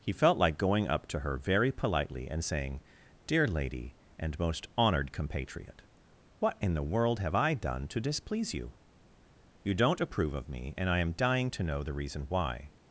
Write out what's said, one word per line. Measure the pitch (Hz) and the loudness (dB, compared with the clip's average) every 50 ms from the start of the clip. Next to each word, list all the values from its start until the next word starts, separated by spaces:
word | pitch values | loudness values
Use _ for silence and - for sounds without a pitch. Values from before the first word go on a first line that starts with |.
He | - - | -2 -4
felt | 95 - 151 165 175 | 0 4 4 4 6
like | - 92 82 76 | 6 4 2 4
going | - 98 92 101 107 104 | 2 2 4 4 4 2
up | 67 73 78 - | 2 0 -2 -2
to | - - 76 | -4 -6 -4
her | 69 71 67 | -2 -2 -4
very | 67 69 101 95 101 117 131 | -2 0 2 2 4 4 2
politely | - - - 113 87 76 76 - - 64 64 | 0 0 -2 0 2 0 0 -2 -4 -8 -6
and | - 73 82 | -4 -4 -4
saying, | 80 - 85 73 69 67 67 69 - - - - - - - - - | -2 -2 -2 -2 -2 -4 -6 -8 -10 -16 -20 -20 -20 -20 -20 -18 -4
"Dear | - 151 160 151 | 0 2 2 2
lady | 117 87 78 69 65 64 64 58 64 - - - - - | 2 0 0 -2 -2 -4 -6 -8 -10 -14 -18 -20 -20 -10
and | - - 80 76 - | -4 -4 -4 0 0
most | 85 82 82 - - - - | 0 0 0 -2 -8 -6 0
honored | - 117 110 90 73 69 65 | 4 4 4 4 2 0 -2
compatriot, | - - 76 71 - 73 65 - - - - - - - - - - - - - - - - - - - | -4 -6 -4 -4 -4 -6 -6 -6 -10 -12 -12 -14 -18 -20 -20 -20 -20 -20 -20 -20 -20 -20 -20 -20 -4 0
what | 214 214 - - | 0 0 0 0
in | - 92 85 | 0 0 2
the | 76 71 | 2 0
world | 73 90 113 117 117 120 110 | 0 2 2 2 2 2 0
have | 101 80 85 | -2 0 2
I | 104 139 156 160 | 2 2 2 0
done | 123 - 69 62 64 69 - | 0 -2 -2 -2 -2 -6 -4
to | - 117 | -4 -4
displease | 113 143 151 - - - 214 220 226 - - | -2 -2 -4 -4 -6 -4 -4 -4 -2 -4 -4
you? | 71 58 58 - - - - - - - - - - - - - - - - - - - | -6 -6 -8 -12 -16 -20 -20 -20 -20 -20 -20 -20 -20 -20 -20 -20 -20 -20 -20 -20 -6 -2
You | 101 98 | 0 4
don't | 87 117 139 175 - | 4 4 4 4 2
approve | 170 - - - 82 73 67 | -2 -2 0 0 0 0 0
of | 69 60 | -4 -6
me, | - 69 62 62 69 - | -6 -8 -8 -8 -8 -4
and | - 92 92 | -2 0 2
I | 87 90 | 2 2
am | 85 85 85 | 2 0 0
dying | - 127 127 127 127 127 127 | 0 0 2 2 2 0 -2
to | - - 95 | -2 -2 -2
know | 80 71 71 73 | -2 0 -2 -2
the | 71 71 | -2 -4
reason | 71 73 71 - 76 73 71 | -4 -4 -4 -4 -6 -4 -2
why. | 90 92 85 65 60 - 71 - - - _ - | 0 0 0 0 -4 -6 -10 -14 -20 -20 _ -20